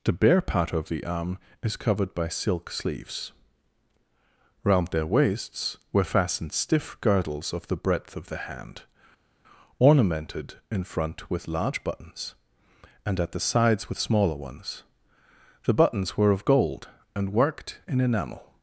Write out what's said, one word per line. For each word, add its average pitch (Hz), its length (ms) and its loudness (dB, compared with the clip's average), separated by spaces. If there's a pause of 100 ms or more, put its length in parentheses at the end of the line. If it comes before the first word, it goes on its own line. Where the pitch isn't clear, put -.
The 98 100 2
bare 127 280 4
part - 320 -2
of 80 160 -4
the 82 140 -4
arm 87 340 -4 (240)
is - 160 -4
covered 101 380 0
by 85 120 -2
silk - 440 -4
sleeves. - 640 -8 (1300)
Round 92 240 4
their 80 180 0
waists 107 720 0 (160)
were 98 220 2
fastened 87 380 0
stiff - 480 -2
girdles 87 520 0
of 87 140 -8
the 95 80 0
breadth 87 400 -2
of 87 100 -8
the - 120 -10
hand, - 460 -12 (920)
ornamented 85 800 4 (160)
in 92 140 -2
front - 440 -6
with 87 200 -4
large 82 340 -4
buttons, - 520 -10 (720)
and 98 140 -2
at 87 140 -2
the 87 80 -4
sides 117 480 2
with - 100 -6
smaller 101 380 2
ones. - 460 -12 (840)
The 120 80 2
buttons 110 440 2
were 104 140 6
of 98 140 0
gold, 95 420 2 (260)
and 98 200 -4
worked 135 540 -2
in 131 120 -2
enamel. 101 640 -2